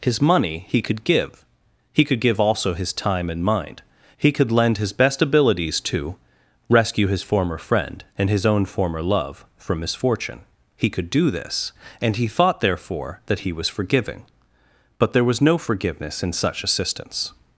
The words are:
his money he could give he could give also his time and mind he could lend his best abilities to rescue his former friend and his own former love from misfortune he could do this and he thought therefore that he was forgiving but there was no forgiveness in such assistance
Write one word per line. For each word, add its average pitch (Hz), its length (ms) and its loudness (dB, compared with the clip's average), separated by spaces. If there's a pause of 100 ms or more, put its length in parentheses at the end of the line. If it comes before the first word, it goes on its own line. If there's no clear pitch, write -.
his - 200 0
money 120 460 2
he 120 140 2
could - 220 -4
give 107 420 -2 (480)
he 156 120 4
could 127 140 0
give 110 200 2
also 104 340 2
his 85 180 -4
time 90 380 -2
and 85 140 -4
mind 98 400 -2 (340)
he 147 140 4
could 123 220 0
lend 117 240 4
his 104 160 -2
best 135 280 2
abilities 123 600 2
to - 340 -4 (540)
rescue 110 400 4
his 95 140 -2
former 87 340 0
friend - 480 -4 (120)
and 98 120 0
his 101 160 0
own 104 200 4
former 85 380 -4
love 85 420 -2 (120)
from 82 240 -4
misfortune 101 640 -4 (340)
he 113 120 0
could 87 220 -4
do 151 200 2
this - 420 -8 (280)
and 113 140 0
he 113 140 -2
thought 175 320 0
therefore 82 680 -4
that 98 140 -2
he 95 100 -4
was 82 160 -6
forgiving - 580 -2 (760)
but 113 140 2
there 123 120 4
was 120 160 2
no 156 160 6
forgiveness 87 680 -4
in 90 80 -2
such - 320 -4
assistance - 680 -6 (240)